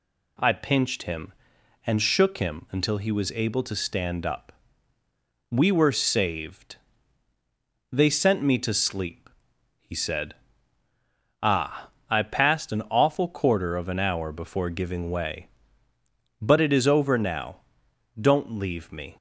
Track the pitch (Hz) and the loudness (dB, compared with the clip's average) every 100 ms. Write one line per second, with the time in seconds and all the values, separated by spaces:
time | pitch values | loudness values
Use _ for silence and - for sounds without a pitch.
0 | _ _ _ - 123 110 - 139 127 - | _ _ _ 0 0 0 0 2 2 -4
1 | - 82 80 _ _ _ _ _ - 107 | -6 -6 -8 _ _ _ _ _ -2 0
2 | - - 190 196 87 78 - 95 101 104 | 0 2 2 2 -4 -4 -8 -6 -2 -2
3 | 107 104 95 113 113 123 127 104 - 101 | -2 -2 -2 -2 -2 -2 -4 -6 -4 -2
4 | 87 87 82 67 - _ _ _ _ _ | -2 -2 -4 -6 -12 _ _ _ _ _
5 | _ _ _ _ _ 120 185 180 156 131 | _ _ _ _ _ 2 2 4 4 2
6 | - 113 90 80 78 - _ - _ _ | 0 0 0 -2 -10 -14 _ -20 _ _
7 | _ _ _ _ _ _ _ _ _ 127 | _ _ _ _ _ _ _ _ _ 2
8 | 151 - 190 196 139 127 - 104 - 98 | 2 4 2 4 2 2 0 -2 -2 -4
9 | 90 - - _ _ _ _ _ _ 87 | -6 -8 -20 _ _ _ _ _ _ -8
10 | - 78 76 - _ _ _ _ _ _ | -4 -4 -6 -12 _ _ _ _ _ _
11 | _ _ _ _ 107 95 71 - - _ | _ _ _ _ 0 2 -2 -10 -18 _
12 | _ 110 104 - 139 156 - 107 - 113 | _ 0 0 2 2 2 -2 -6 0 2
13 | 151 - 175 - 139 107 90 87 87 92 | 2 2 -6 0 2 2 0 -2 -2 -2
14 | 98 87 80 78 82 98 87 87 87 90 | -2 -2 -6 -8 -6 -4 -2 -4 -4 -4
15 | 85 87 78 76 - _ _ _ _ _ | -4 -4 -4 -8 -16 _ _ _ _ _
16 | _ _ _ _ 107 156 156 139 127 147 | _ _ _ _ 2 4 6 4 4 2
17 | 139 123 101 78 62 87 _ _ _ _ | 2 0 0 -4 -8 -14 _ _ _ _
18 | _ 113 135 143 - 110 98 85 - 78 | _ 0 4 4 0 -6 -4 -6 -10 -12
19 | 69 - | -12 -14